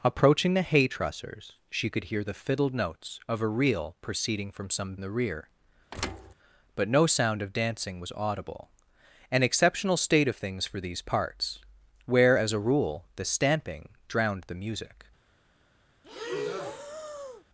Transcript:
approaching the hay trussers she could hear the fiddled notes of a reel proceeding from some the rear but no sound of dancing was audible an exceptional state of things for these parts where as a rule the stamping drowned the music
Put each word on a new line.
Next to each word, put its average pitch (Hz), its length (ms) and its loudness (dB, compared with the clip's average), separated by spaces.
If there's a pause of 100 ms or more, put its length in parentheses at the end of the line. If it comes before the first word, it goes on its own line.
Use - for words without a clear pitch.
approaching 147 520 6
the 185 80 2
hay 143 240 4
trussers - 640 -6 (180)
she - 180 -2
could 101 180 -2
hear 104 180 -2
the 101 100 -4
fiddled 135 400 0
notes 95 540 -4
of 113 140 -2
a 110 60 2
reel 107 520 2
proceeding 101 500 -4
from 98 200 -10
some 95 300 -4
the 95 100 -6
rear 107 380 -2 (1300)
but 101 100 0
no 139 200 6
sound 110 360 2
of 101 120 -6
dancing 113 440 -4
was 87 140 -10
audible 104 560 -6 (640)
an 131 120 4
exceptional 175 540 4
state 151 320 4
of 113 80 -2
things 95 300 -6
for 101 160 -6
these 87 180 -6
parts - 600 -4 (440)
where 123 320 6
as 107 160 2
a 107 80 0
rule 104 460 0 (100)
the - 80 -4
stamping 135 640 0 (180)
drowned 107 420 0
the 87 60 -8
music 98 520 -8 (2500)